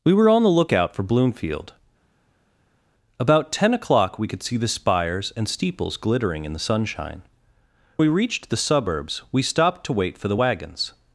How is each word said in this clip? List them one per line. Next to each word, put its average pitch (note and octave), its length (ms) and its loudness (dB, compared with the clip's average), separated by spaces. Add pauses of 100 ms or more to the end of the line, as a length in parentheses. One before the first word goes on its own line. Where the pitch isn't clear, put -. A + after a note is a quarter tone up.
We F3 120 6
were A3 140 6
on A3+ 120 6
the A3 80 4
lookout D#3+ 460 2
for G2 80 -4
Bloomfield, A2+ 680 -2 (1500)
about D3+ 320 2
ten G#3+ 220 2
o'clock A#2 460 2
we A2 80 -2
could G#2+ 160 -8
see - 120 -6
the A#2 120 -2
spires F2+ 680 -2
and A2 140 -4
steeples E3+ 480 -4
glittering G#2+ 480 -2
in D2+ 80 -6
the E2 60 -8
sunshine. E2+ 640 -6 (760)
We D#3 100 4
reached G3+ 420 -2
the A2+ 60 0
suburbs F#2 760 -2
we C3 100 0
stopped E3+ 440 0
to D3 60 -6
wait F#2+ 280 -2
for G#2 80 -6
the G2+ 80 0
wagons. G#2 580 -2 (240)